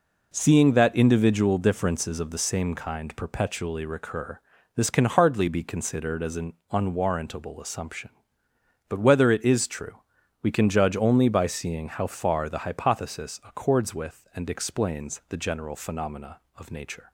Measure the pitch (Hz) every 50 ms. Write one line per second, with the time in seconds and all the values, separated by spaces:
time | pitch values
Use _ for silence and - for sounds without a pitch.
0 | _ _ _ _ _ _ - - - 151 151 147 147 143 120 120 117 117 - 117
1 | 120 123 123 113 110 113 104 101 104 98 95 92 87 107 92 - - 90 85 -
2 | - 87 82 82 82 78 82 82 - - - 95 90 87 82 - - 82 80 80
3 | 78 78 - - 90 - - - 104 95 - - 87 82 80 80 78 78 78 78
4 | - - - 85 71 - 76 - _ _ _ _ _ _ _ - 113 - - -
5 | 123 117 - - 175 160 127 104 92 87 80 87 85 - - 87 - - - 80
6 | 78 80 80 82 82 80 80 85 82 82 - _ _ _ - 101 101 95 87 87
7 | 92 95 90 82 80 76 - 76 - 80 76 - - - - - 82 82 - -
8 | - - _ _ _ _ _ _ _ _ _ _ _ _ _ _ _ _ 107 98
9 | 107 131 143 135 135 120 113 107 - 123 127 120 - - - - - - - _
10 | _ _ _ _ _ _ _ _ - 107 - - 110 101 92 107 98 95 95 107
11 | 110 113 123 127 127 123 107 98 90 87 - - - 87 82 80 80 78 - -
12 | 98 - - - - 92 82 78 78 76 - 71 - 87 85 - - 135 117 -
13 | 95 - - - 82 - - - _ - _ - - 139 135 131 113 101 101 85
14 | 80 78 - _ _ _ _ 87 87 82 87 - - - _ - 110 90 78 73
15 | 73 73 - - _ _ - 85 - 90 82 80 78 76 76 - - - 82 80
16 | 80 76 73 71 71 69 - _ _ _ _ - 85 - - 73 71 - - -
17 | _ _